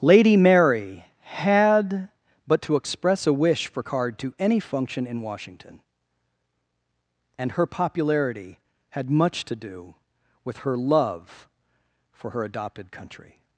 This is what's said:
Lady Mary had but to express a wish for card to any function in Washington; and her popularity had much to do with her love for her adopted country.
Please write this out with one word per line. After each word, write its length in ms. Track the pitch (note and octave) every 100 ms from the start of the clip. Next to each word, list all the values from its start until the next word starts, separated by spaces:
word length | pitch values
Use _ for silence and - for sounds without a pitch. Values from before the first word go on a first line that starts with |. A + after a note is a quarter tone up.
Lady 320 | C3+ G3+ A3+
Mary 680 | G#3 F#3 F3+ D#3+ A#2 G2 F#2+ - _
had 880 | - - F#3+ G3+ G#3+ G#3+ G3 G3 F#3 _ _ _ -
but 140 | D#3+
to 120 | -
express 520 | D3 - - F3+ F#3+ D#3+
a 60 |
wish 340 | C#3 E3 D#3 -
for 160 | -
card 360 | - C3+ B2 A2
to 140 | C3 -
any 220 | G3 A3+
function 440 | - C#3 B2+ -
in 160 | B2 A#2+
Washington; 600 | A2 G2+ - F2+ - - _ _ _ _ _ _ _ _ _ _ _ _ _ _ _ -
and 160 | B2+
her 140 | - E3+
popularity 920 | - F3 - D3+ D3+ C3+ A2 F#2 - _ _ _
had 200 | C#3 C3
much 320 | D3+ E3+ -
to 120 | - A2+
do 380 | G#2+ F#2 F2 - _ _ _ _
with 140 | B2+ -
her 180 | C#3 B2
love 720 | B2+ D#3 A#2 F2 F2 - _ _ _ _ _ _ _
for 180 | _ A2+
her 140 | A#2+
adopted 460 | G#2+ G#2+ G#2 - F#2
country. 480 | - G2 - - _ _